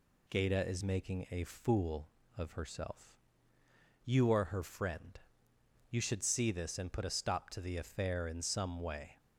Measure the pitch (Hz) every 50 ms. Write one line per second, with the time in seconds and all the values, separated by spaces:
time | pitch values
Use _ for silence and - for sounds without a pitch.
0 | _ _ _ _ _ _ - 98 95 95 95 95 90 87 95 87 98 98 95 95
1 | - - 95 92 92 - 90 87 85 - - - - - 117 104 87 80 78 76
2 | 76 - _ _ _ _ - - 82 78 - 90 80 - - - 78 - - -
3 | - - - _ _ _ _ _ _ _ _ _ _ _ _ _ - _ _ _
4 | _ 120 123 131 123 117 113 107 98 - 104 98 85 - - - 104 92 80 -
5 | 87 87 - - - - _ _ _ _ _ _ _ _ _ _ - _ - 120
6 | - - 120 95 - - - - 120 113 92 87 85 - - - 95 90 - -
7 | 92 90 - - - - 92 87 - - - 104 87 90 90 85 82 - - -
8 | 98 92 90 87 85 82 82 85 82 - - 107 95 87 87 82 85 82 76 73
9 | 73 - - _ _ _ _